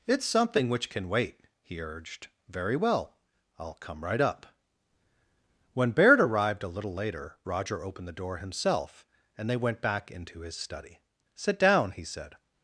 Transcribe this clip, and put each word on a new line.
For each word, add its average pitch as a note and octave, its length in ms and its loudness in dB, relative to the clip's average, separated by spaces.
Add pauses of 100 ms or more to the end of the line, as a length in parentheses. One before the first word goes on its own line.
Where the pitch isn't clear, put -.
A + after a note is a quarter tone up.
"It's C4 180 2
something A3 440 2
which A#2+ 220 -2
can F#2+ 180 -6
wait," G#2+ 380 0 (160)
he E2 180 -10
urged. D#2+ 480 -12 (200)
"Very F#2 280 -2
well, E3+ 400 0 (420)
I'll E2 160 -10
come D#2 300 -12
right G#2 160 -2
up." - 260 0 (1300)
When B2 180 2
Baird A#3+ 280 8
arrived G#2+ 440 2
a F#2+ 40 -6
little F#2+ 260 -6
later, F2 500 -6
Roger F#2 400 -4
opened F#2 240 -10
the E2+ 40 -10
door F#2 260 -6
himself, F#2+ 680 -2 (300)
and A2 120 -4
they B2 80 2
went A#2 260 -2
back G#2 280 -2
into F2 300 -12
his E2 160 -10
study. - 440 -12 (340)
"Sit - 260 -2
down," F#3 320 6
he F2 120 -10
said. D2+ 320 -12 (280)